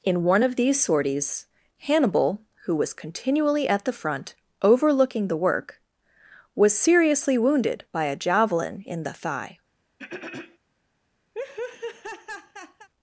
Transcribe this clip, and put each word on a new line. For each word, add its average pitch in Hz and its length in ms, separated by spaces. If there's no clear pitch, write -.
In 180 200
one 185 200
of 254 140
these 262 260
sorties 139 640
Hannibal, 202 600
who 170 100
was 147 180
continually 294 720
at 202 160
the 254 80
front, 151 420
overlooking 262 680
the 165 80
work, - 440
was 208 240
seriously 311 600
wounded 247 540
by 160 140
a 143 100
javelin 175 680
in 165 180
the - 100
thigh. 135 440